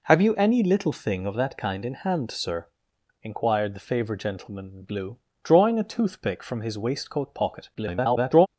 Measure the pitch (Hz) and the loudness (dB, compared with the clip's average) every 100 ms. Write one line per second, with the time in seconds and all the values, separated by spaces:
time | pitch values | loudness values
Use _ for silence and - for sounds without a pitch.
0 | - 160 214 214 208 247 185 202 160 - | 4 4 6 4 2 4 2 2 0 -4
1 | - 95 95 104 131 - 104 95 120 135 | -4 -2 -2 -2 -4 -2 -4 -4 -6 -6
2 | 190 180 117 - - 85 - _ _ _ | -2 -2 -4 -6 -6 -6 -8 _ _ _
3 | _ _ 110 104 117 107 104 98 - 123 | _ _ -12 -2 0 0 0 -6 -4 -2
4 | 110 104 104 98 - 98 95 95 95 101 | -2 -4 -4 -6 -10 -12 -12 -16 -8 -8
5 | 95 - _ _ - 165 214 226 220 - | -8 -12 _ _ 4 6 6 0 -4 -2
6 | 214 - 104 90 - 120 110 104 113 139 | -4 -2 -6 -6 -6 -6 -6 -4 -4 -4
7 | - 147 135 - 98 - - - 110 - | -4 -6 -6 -2 -4 -4 -16 -8 -4 0
8 | 127 - 127 160 190 | 0 2 6 6 6